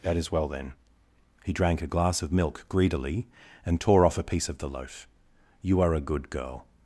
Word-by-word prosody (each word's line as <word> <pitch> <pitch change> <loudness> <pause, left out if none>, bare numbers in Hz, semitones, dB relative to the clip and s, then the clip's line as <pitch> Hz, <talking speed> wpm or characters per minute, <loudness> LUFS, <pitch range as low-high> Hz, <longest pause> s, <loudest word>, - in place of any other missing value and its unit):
"That 85 +1 -1
is 80 -1 -3
well, 80 -2 +1
then." 65 -2 -9 0.7
He - - -3
drank 85 -2 +1
a 85 - -7
glass 90 +1 +2
of - - -6
milk 90 -4 0
greedily 95 -1 0 0.4
and 85 -1 0
tore 90 +1 +7
off 85 - +4
a - - -1
piece - - -2
of - - -7
the - - -7
loaf. 65 -1 -12 0.5
"You 95 0 +2
are 85 -3 +4
a 80 - -1
good 70 -1 -5
girl. 65 0 -8
85 Hz, 210 wpm, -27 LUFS, 70-90 Hz, 0.7 s, tore